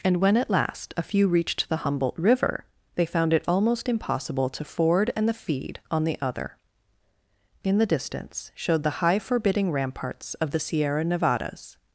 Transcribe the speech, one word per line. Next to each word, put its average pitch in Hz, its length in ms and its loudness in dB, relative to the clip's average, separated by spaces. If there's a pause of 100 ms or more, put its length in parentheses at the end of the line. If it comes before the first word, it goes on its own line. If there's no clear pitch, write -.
And 180 140 4
when 196 200 4
at 247 120 0
last - 480 -2
a 165 60 -4
few 202 240 2
reached 170 420 0
the 160 80 0
Humboldt 143 400 -2
River, 220 480 2 (300)
they 170 120 2
found 165 260 2
it 160 140 2
almost 214 420 2
impossible 135 600 -2
to 143 160 -8
ford 175 500 2
and 220 140 0
the 226 60 0
feed - 460 -6 (100)
on 156 140 0
the 165 160 0
other. - 360 -4 (1040)
In 190 160 2
the 220 80 4
distance - 680 -4
showed 160 280 0
the 151 180 -2
high 175 180 2
forbidding 202 520 0
ramparts 135 640 -4
of 147 160 -4
the 156 100 -2
Sierra 151 440 -2
Nevadas. 165 720 -2 (180)